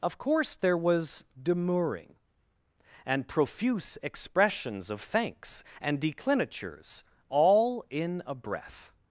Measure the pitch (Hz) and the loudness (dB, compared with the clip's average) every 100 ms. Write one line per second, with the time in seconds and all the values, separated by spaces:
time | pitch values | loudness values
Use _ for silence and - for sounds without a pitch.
0 | 175 - 269 320 294 - 185 175 170 170 | -4 -2 0 0 0 0 2 4 4 2
1 | 156 - _ 131 131 175 175 180 165 92 | 0 -12 _ -6 0 0 2 0 0 -4
2 | - - _ _ _ _ _ _ _ - | -10 -20 _ _ _ _ _ _ _ -14
3 | - 135 127 - 139 - 240 220 - - | -2 -2 0 0 0 0 -2 -2 -4 -10
4 | 143 - - 180 202 - 127 98 92 104 | -10 -10 -2 4 4 2 -6 -6 -6 -8
5 | - 220 202 - - - - - 147 143 | -2 -2 -2 -8 -14 -14 -18 -8 -4 0
6 | 156 - - 277 147 - 95 73 - - | -2 -2 0 0 0 -6 -10 -10 -16 -16
7 | _ _ _ 139 170 208 240 247 - 147 | _ _ _ 4 6 6 4 -2 -6 -4
8 | 170 180 - 135 107 85 - - - _ | -4 -4 -6 -10 -6 -6 -6 -20 -20 _
9 | _ | _